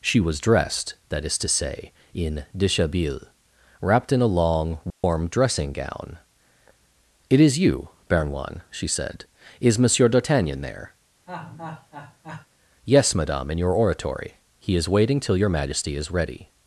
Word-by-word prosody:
She 120 - +3
was 80 -7 -1
dressed, - - +1
that - - -5
is - - 0
to - - -4
say, - - -1 0.2
in 75 -4 -6
dishabille, 85 -6 -1 0.6
wrapped 125 +4 +2
in 130 -2 +3
a 115 -5 +3
long, 80 -1 0
warm 85 -2 -3
dressing 110 - 0
gown. - - -10 1.1
"It 130 +3 +6
is 155 -1 +6
you, 180 - +1 0.2
Bernouin," 75 -5 -2
she - - -7
said. - - -4 0.4
"Is 120 -2 +4
Monsieur 125 0 +6
d'Artagnan 125 - +1
there?" 70 -2 -12 1.9
"Yes, 140 0 +5
madame, 70 -3 -3
in 80 - -4
your 90 +1 0
oratory. 115 0 -2 0.2
He 95 - -2
is 85 -2 0
waiting 110 +9 +3
till 110 -8 -1
your 105 +2 +2
majesty 75 -2 -3
is 75 +1 -7
ready." 85 -3 -5
90 Hz, 140 wpm, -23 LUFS, 75-120 Hz, 1.9 s, It